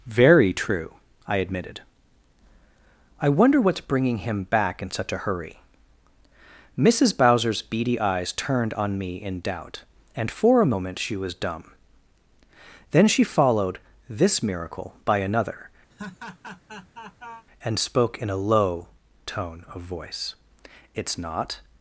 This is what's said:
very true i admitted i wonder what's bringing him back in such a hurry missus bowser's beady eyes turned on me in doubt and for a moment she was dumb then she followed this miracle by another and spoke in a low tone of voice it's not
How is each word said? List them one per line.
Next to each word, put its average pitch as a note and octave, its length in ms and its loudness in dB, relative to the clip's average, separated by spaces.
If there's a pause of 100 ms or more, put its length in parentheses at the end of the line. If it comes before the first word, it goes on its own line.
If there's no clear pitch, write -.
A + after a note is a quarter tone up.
very A#2+ 440 8
true F2 440 -4 (320)
i G#2 100 -2
admitted F2+ 440 -6 (1400)
i D3 100 2
wonder B3 320 4
what's F#3 200 0
bringing C3 380 0
him G2+ 260 -4
back G2+ 360 0
in F#2+ 80 -8
such - 220 -6
a F#2+ 80 -6
hurry F2+ 420 -6 (1120)
missus G#3+ 380 4
bowser's A#2+ 480 4
beady A#2 380 -4
eyes F#2 320 -2
turned A#2+ 420 -2
on G2+ 240 -2
me F#2 240 -6
in F#2+ 200 -6
doubt F2+ 420 -10 (320)
and A#2 160 -6
for B3 280 4
a F3+ 120 4
moment F#2 300 -2
she - 180 -6
was F#2+ 180 -6
dumb E2+ 380 -8 (1200)
then G3 160 6
she A#3+ 160 4
followed A2 560 2 (280)
this C#3 340 0
miracle F2 520 -6 (100)
by G#2 140 2
another G2+ 500 -2 (2000)
and A2 140 -4
spoke - 400 -2
in G#2+ 120 -6
a F#2+ 60 -4
low G2 520 0 (360)
tone F2 400 -10 (100)
of F2+ 80 -12
voice F2 520 -12 (600)
it's - 220 -8
not E2+ 440 -6 (200)